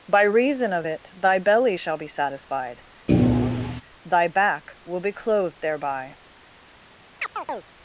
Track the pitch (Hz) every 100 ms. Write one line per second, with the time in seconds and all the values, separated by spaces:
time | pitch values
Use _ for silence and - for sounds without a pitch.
0 | - 202 208 220 262 269 226 175 160 156
1 | - 190 190 190 190 214 247 180 175 156
2 | 151 - 143 139 - 135 127 120 - -
3 | - 123 123 123 123 123 - - - -
4 | 165 175 170 190 202 147 - - - 180
5 | 196 202 226 214 180 - 156 151 143 135
6 | 131 143 - - - - - - - -
7 | - - - 427 320 240 - -